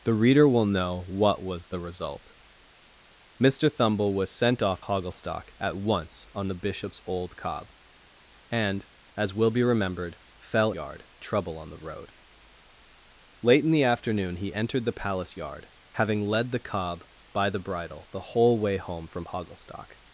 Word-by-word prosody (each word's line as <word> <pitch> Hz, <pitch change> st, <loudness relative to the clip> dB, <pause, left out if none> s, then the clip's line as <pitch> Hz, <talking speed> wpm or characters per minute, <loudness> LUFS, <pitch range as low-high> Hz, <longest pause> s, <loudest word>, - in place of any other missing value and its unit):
The 115 Hz, -, +2 dB
reader 135 Hz, +7 st, +8 dB
will 120 Hz, -4 st, +5 dB
know 90 Hz, -3 st, 0 dB
what 100 Hz, +1 st, +2 dB
was 90 Hz, -2 st, -7 dB
the 90 Hz, +1 st, -6 dB
result. 85 Hz, 0 st, -9 dB, 1.0 s
Mister 135 Hz, +4 st, +5 dB
Thumble 105 Hz, -6 st, +2 dB
was 95 Hz, -1 st, -1 dB
sent 120 Hz, -1 st, +3 dB
off 95 Hz, -3 st, +1 dB
Hogglestock 95 Hz, -3 st, -5 dB
at 90 Hz, -, -2 dB
once 100 Hz, -4 st, -2 dB
on 100 Hz, -1 st, -3 dB
the 95 Hz, -, -4 dB
bishop's 95 Hz, +2 st, -4 dB
old 90 Hz, -1 st, -5 dB
cob, -, -, -7 dB, 0.8 s
and, 100 Hz, -4 st, 0 dB, 0.3 s
as 105 Hz, -2 st, -1 dB
will 110 Hz, +2 st, +4 dB
be 120 Hz, +2 st, +2 dB
remembered, 95 Hz, -8 st, 0 dB, 0.2 s
fell 110 Hz, -1 st, +1 dB
yard -, -, -10 dB
trouble 80 Hz, -1 st, -3 dB
on 80 Hz, -1 st, -13 dB
the -, -, -14 dB
road. -, -, -13 dB, 1.3 s
Late 120 Hz, +6 st, +7 dB
in 160 Hz, -, +3 dB
the 150 Hz, -4 st, +5 dB
afternoon 110 Hz, -7 st, 0 dB
he 100 Hz, +2 st, -6 dB
entered 115 Hz, +4 st, -1 dB
the 120 Hz, -, 0 dB
palace 95 Hz, -3 st, -5 dB
yard, -, -, -10 dB, 0.2 s
having 110 Hz, -1 st, +1 dB
led 110 Hz, +4 st, +1 dB
the 125 Hz, -, -1 dB
cob 90 Hz, -7 st, -5 dB, 0.3 s
by 100 Hz, 0 st, +2 dB
the 100 Hz, +1 st, -3 dB
bridle 85 Hz, -5 st, -8 dB
the -, -, -10 dB
whole 120 Hz, 0 st, +6 dB
way 100 Hz, -2 st, +1 dB
home 85 Hz, -4 st, -9 dB
from 85 Hz, +1 st, -9 dB
Hogglestock. -, -, -11 dB
100 Hz, 160 wpm, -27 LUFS, 90-115 Hz, 1.3 s, reader